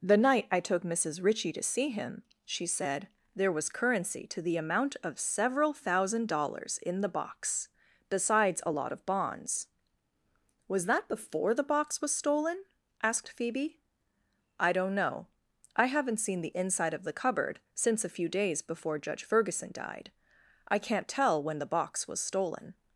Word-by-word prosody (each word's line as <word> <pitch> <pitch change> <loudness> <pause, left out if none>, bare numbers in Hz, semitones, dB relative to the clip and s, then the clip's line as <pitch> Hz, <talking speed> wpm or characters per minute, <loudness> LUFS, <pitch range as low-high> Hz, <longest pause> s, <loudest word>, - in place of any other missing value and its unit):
The 205 +2 +8
night 255 +1 +6
I 185 - +4
took 175 +1 0
Missus 170 -1 0
Ritchie 200 -3 +2
to - - -8
see 260 +5 +2
him 215 -2 -6 0.2
she 175 - -3
said 140 +1 -1 0.3
there 195 -1 +3
was 155 -2 -1
currency 235 -7 0
to 185 - -6
the 170 -1 0
amount 210 - 0
of - - -6
several 265 +8 +2
thousand 195 +1 +1
dollars 150 -5 -2
in 180 +2 -3
the 200 -3 -2
box, - - -2 0.4
besides 195 -1 +4
a 170 - +1
lot 145 -4 -2
of - - -14
bonds." 190 0 -1 1.0
"Was 190 -2 0
that - - +2
before 215 -1 0
the 290 +3 -1
box 300 +1 +1
was 295 -1 +1
stolen?" 310 +7 +1 0.4
asked 225 +1 +2
Phoebe. 275 +6 -4 0.8
"I 175 -2 +5
don't 185 +2 +1
know. 200 - -1 0.5
I 225 - +6
haven't 255 -6 +1
seen 195 -5 0
the 155 - -7
inside 185 -3 +1
of 155 - -6
the 155 - -6
cupboard 255 -1 0
since 225 -4 +2
a 180 - -8
few 170 -2 -2
days 185 -5 +1
before 160 -2 -5
Judge 150 +1 -6
Ferguson 225 +1 +2
died. - - -9 0.6
I 205 - +3
can't 205 -1 -1
tell 260 - +3
when 155 0 -3
the 145 +2 -6
box 170 - 0
was - - -3
stolen." 190 +1 -3
195 Hz, 170 wpm, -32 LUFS, 170-235 Hz, 1.0 s, The